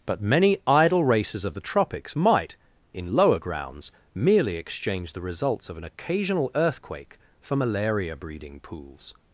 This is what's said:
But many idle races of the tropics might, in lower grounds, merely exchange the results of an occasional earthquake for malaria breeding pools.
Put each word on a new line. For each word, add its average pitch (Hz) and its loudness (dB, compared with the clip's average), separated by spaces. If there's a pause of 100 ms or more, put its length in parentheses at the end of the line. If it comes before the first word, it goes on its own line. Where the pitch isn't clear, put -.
But 95 -2
many 175 4
idle 165 6
races 110 2
of 87 -4
the 98 -10
tropics - -2
might, 156 2 (380)
in 90 -6
lower 156 6
grounds, 73 -8 (220)
merely 127 2
exchange 87 -6
the 90 -8
results 92 -4
of 82 -10
an 82 -12
occasional 180 -4
earthquake 135 -4 (220)
for - -4
malaria 104 0
breeding 73 -12
pools. 69 -16 (200)